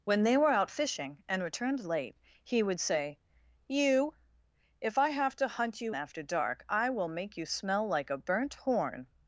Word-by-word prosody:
When 205 0 +4
they 235 +3 +6
were 300 +2 +7
out 200 -9 +4
fishing 145 - -3
and 190 -1 0
returned 245 - -2
late 165 -1 -3 0.3
he 235 -3 +2
would 190 -4 0
say: 145 -1 0 0.5
"You 275 +2 +3 0.7
if 225 +3 -2
I 285 +3 +6
have 275 -2 0
to 270 - +1
hunt 235 -1 -3
you 225 -1 -3
after 150 +2 -6
dark, 170 +4 -1
I 220 +5 +2
will 190 -9 -2
make 180 +5 -7
you 165 - -6
smell 195 +6 0
like 150 -9 -1
a 140 - -2
burnt 185 - -1
horn!" 170 - -1
210 Hz, 190 wpm, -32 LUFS, 170-265 Hz, 0.7 s, were